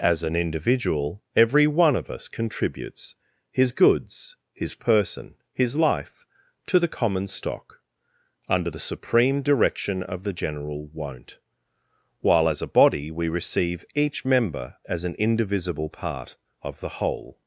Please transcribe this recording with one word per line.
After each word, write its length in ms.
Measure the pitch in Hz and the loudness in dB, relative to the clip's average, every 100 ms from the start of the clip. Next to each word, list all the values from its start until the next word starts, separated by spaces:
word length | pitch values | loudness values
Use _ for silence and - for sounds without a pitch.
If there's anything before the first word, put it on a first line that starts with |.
As 220 | 87 82 | 2 2
an 120 | 80 | 0
individual 840 | 85 85 78 90 127 98 78 71 98 _ | 0 0 -2 0 0 0 0 -2 -6 _
every 320 | - 113 143 151 | 2 4 4 2
one 280 | 147 165 | 4 4
of 140 | 98 76 | 2 -4
us 180 | 60 - | -10 -10
contributes 840 | - 113 - 92 69 57 - - - _ _ _ | -6 -6 0 -2 -2 -10 -10 -16 -18 _ _ _
his 200 | - 127 | 0 0
goods, 640 | - 175 78 - - - - _ | 4 4 4 -2 -12 -12 -16 _
his 220 | _ - | _ -6
person, 600 | - - 107 95 - 53 _ _ | -4 2 2 2 -6 -12 _ _
his 220 | - 123 | -2 -2
life, 500 | 143 156 80 69 _ _ _ _ _ | 2 2 0 -6 _ _ _ _ _
to 140 | - 180 | 0 2
the 80 | 165 | 2
common 400 | - 110 95 98 | 0 0 0 -2
stock, 560 | - - 55 _ - _ _ _ _ _ _ - | -4 -6 -6 _ -20 _ _ _ _ _ _ -4
under 220 | 95 82 | -2 -2
the 80 | 76 | -6
supreme 640 | - 85 - 117 127 139 | -8 -10 0 2 2 0
direction 580 | 135 135 92 - - 92 | 2 2 2 0 -4 -4
of 220 | 90 92 | -4 -4
the 100 | 101 | -4
general 560 | 90 80 76 73 73 76 | -4 -4 -4 -6 -6 -8
won't; 460 | 78 73 64 - - _ _ _ _ _ _ _ _ | -8 -8 -8 -16 -20 _ _ _ _ _ _ _ _
while 260 | 101 85 80 | 4 4 4
as 140 | 76 | 0
a 40 | 78 | 0
body 460 | 120 139 85 73 | 6 6 4 -6
we 160 | 80 82 | -2 -2
receive 560 | 85 - 101 87 87 - | 0 -2 0 0 -4 -6
each 300 | - 147 - | -2 -2 -4
member 520 | 131 131 104 69 64 - - | 0 2 0 -4 -10 -14 -6
as 180 | 87 | -2
an 120 | 87 - | -2 0
indivisible 760 | 110 113 101 101 87 76 78 | 0 2 0 0 -2 -4 -6
part 480 | - 87 69 - - _ _ | -4 -6 -6 -10 -18 _ _
of 180 | 71 71 | -10 -8
the 240 | 90 - | -10 -2
whole. 340 | 95 60 55 - | -2 -2 -10 -20